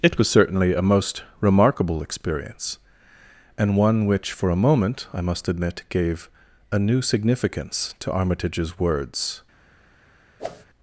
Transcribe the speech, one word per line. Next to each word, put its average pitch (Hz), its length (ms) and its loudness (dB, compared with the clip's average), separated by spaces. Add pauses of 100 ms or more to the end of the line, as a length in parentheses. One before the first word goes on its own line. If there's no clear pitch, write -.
It 170 140 2
was 113 100 2
certainly 92 460 4
a 87 80 0
most 98 420 2 (180)
remarkable 98 600 4
experience, - 800 -8 (760)
and 101 220 2
one 107 300 4
which 101 240 0
for - 200 -2
a 87 140 2
moment, 127 480 2
I 90 100 -6
must 87 260 -4
admit, 87 420 -4
gave 85 400 -2 (420)
a 107 60 -2
new 113 240 0
significance - 1000 -2
to - 120 -6
Armitage's 87 680 -2
words. 76 640 -4 (1400)